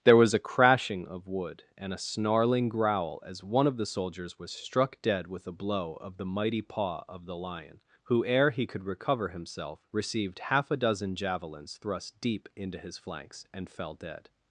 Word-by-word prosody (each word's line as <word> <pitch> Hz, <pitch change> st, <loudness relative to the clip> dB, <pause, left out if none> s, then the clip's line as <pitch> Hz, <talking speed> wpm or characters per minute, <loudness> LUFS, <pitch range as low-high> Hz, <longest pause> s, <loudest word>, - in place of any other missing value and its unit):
There 120 Hz, -1 st, +12 dB
was 115 Hz, -2 st, +9 dB
a 110 Hz, -, +5 dB
crashing 125 Hz, -9 st, +5 dB
of 90 Hz, 0 st, -12 dB
wood 95 Hz, -2 st, -6 dB, 0.2 s
and 95 Hz, -1 st, -7 dB
a -, -, -7 dB
snarling 115 Hz, +4 st, +2 dB
growl 105 Hz, -6 st, 0 dB
as 95 Hz, 0 st, -12 dB
one 125 Hz, +9 st, +4 dB
of 135 Hz, -4 st, 0 dB
the 110 Hz, -, -1 dB
soldiers 90 Hz, -3 st, -6 dB
was 85 Hz, -, -10 dB
struck 130 Hz, +1 st, 0 dB
dead 95 Hz, -7 st, +1 dB
with 90 Hz, 0 st, -10 dB
a 90 Hz, -, -7 dB
blow 95 Hz, -2 st, -4 dB
of 95 Hz, -1 st, -13 dB
the 100 Hz, -, -7 dB
mighty 105 Hz, +4 st, -1 dB
paw -, -, -4 dB
of 90 Hz, -1 st, -15 dB
the 90 Hz, -, -8 dB
lion, 90 Hz, 0 st, -10 dB, 0.2 s
who, 120 Hz, -1 st, +3 dB
ere 130 Hz, +4 st, +6 dB
he 130 Hz, -5 st, -2 dB
could 95 Hz, -, -9 dB
recover 105 Hz, +6 st, -1 dB
himself, 85 Hz, -3 st, -10 dB
received 105 Hz, -2 st, -3 dB
half 140 Hz, +2 st, +3 dB
a 150 Hz, -, +2 dB
dozen 105 Hz, -6 st, 0 dB
javelins 85 Hz, -6 st, -5 dB
thrust 110 Hz, -, -7 dB
deep 110 Hz, -4 st, -3 dB
into 95 Hz, -3 st, -8 dB
his -, -, -11 dB
flanks, -, -, -12 dB
and -, -, -9 dB
fell -, -, -9 dB
dead. -, -, -13 dB
100 Hz, 195 wpm, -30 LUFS, 90-115 Hz, 0.2 s, There